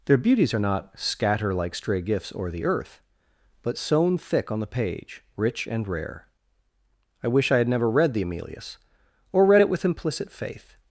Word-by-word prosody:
Their 140 - +6
beauties 235 - +3
are 110 - +1
not 100 -1 -3
"scatter 105 -1 0
like 85 -1 -3
stray 100 -4 -2
gifts 100 +1 -3
o'er 90 -4 -6
the 85 -1 -7
earth," - - -3 0.6
but 120 - -4
sown 170 +4 +2
thick 155 - -2
on 110 - -2
the 110 - -4
page, 115 +1 -6
rich 110 +4 -1
and 115 -1 -4
rare. 85 -4 -7 0.9
I - - -2
wish 135 +3 +3
I 130 - +6
had 120 0 +2
never 120 -2 +2
read 145 +2 +3
the 105 - 0
Emilius, 85 -2 -9 0.5
or 190 +1 +6
read 205 +1 +9
it 205 - +6
with 185 - -2
implicit 165 -4 -2
faith. - - -11
115 Hz, 185 wpm, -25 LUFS, 100-155 Hz, 0.9 s, read